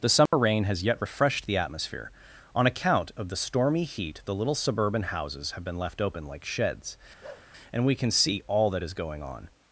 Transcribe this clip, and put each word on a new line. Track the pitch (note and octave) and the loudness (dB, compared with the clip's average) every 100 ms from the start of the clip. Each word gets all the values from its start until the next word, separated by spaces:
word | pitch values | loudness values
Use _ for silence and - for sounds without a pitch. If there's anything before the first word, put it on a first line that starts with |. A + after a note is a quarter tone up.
The | B2 | 4
summer | - D3+ D3 | 6 6 6
rain | A2+ A2 | 6 4
has | G2+ F#2 | 2 2
yet | G2+ A#2 | 0 0
refreshed | G2+ - C#3+ - - | -2 2 2 2 -2
the | F#2+ | -2
atmosphere. | D2+ D#2 - C2 A1 - - - - | -2 -6 -8 -10 -12 -18 -20 -20 -6
On | - B2+ | 2 2
account | B2+ F#3 B2+ E2+ - | 2 2 2 0 -8
of | F#2 | -6
the | F#2 | -6
stormy | - B2+ C3+ D#3+ | -2 2 2 2
heat, | E3+ - E2 - - | -2 -4 -6 -6 -6
the | |
little | G2 A#2+ | -2 -2
suburban | D3+ - A2 G#2 A2 | 0 0 2 2 2
houses | F#2 F2 D2 C#2+ C#2+ | -2 -4 -6 -8 -10
have | - | -8
been | F2 F2 | -6 -4
left | F2 - | -4 -2
open | G2+ E2 | -2 -2
like | D2 D2 | -10 -10
sheds, | - - G#2 A1 - - - - - - - - - | -8 0 0 -2 -12 -16 -20 -18 -18 -18 -20 -20 -8
and | A#2 | 0
we | B2+ C3 | 0 2
can | A#2+ | 0
see | G#2 D#2+ G2 - | 2 0 0 0
all | G#2 G#2+ | 2 4
that | F#2 | 2
is | E2 | -4
going | F#2+ D#2+ D2+ | -4 -6 -6
on. | C#2 A#1+ - _ _ | -8 -10 -14 _ _